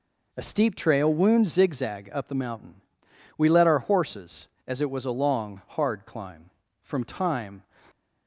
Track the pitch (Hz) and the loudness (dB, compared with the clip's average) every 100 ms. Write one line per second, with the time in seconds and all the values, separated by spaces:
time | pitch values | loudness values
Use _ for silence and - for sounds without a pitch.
0 | _ _ _ - - - 220 - 165 139 | _ _ _ -10 -6 0 0 2 2 4
1 | 151 156 196 233 202 170 190 143 120 101 | 2 2 4 4 2 2 2 0 -6 -6
2 | 101 143 - 135 123 113 98 87 _ _ | -8 -8 -6 -4 -4 -8 -12 -20 _ _
3 | _ _ - - 156 170 170 147 - 196 | _ _ -20 0 4 6 6 4 2 0
4 | 160 107 87 - - _ - 127 143 131 | 0 -8 -14 -18 -20 _ -8 -4 -2 -4
5 | 131 123 143 127 104 95 _ - 139 104 | -4 -2 0 -2 -4 -12 _ -2 -2 -2
6 | - 113 95 80 87 _ _ _ _ 139 | -10 -12 -12 -16 -20 _ _ _ _ -6
7 | 120 - 185 135 104 98 _ _ _ _ | -6 -4 -2 -2 -6 -14 _ _ _ _
8 | _ _ | _ _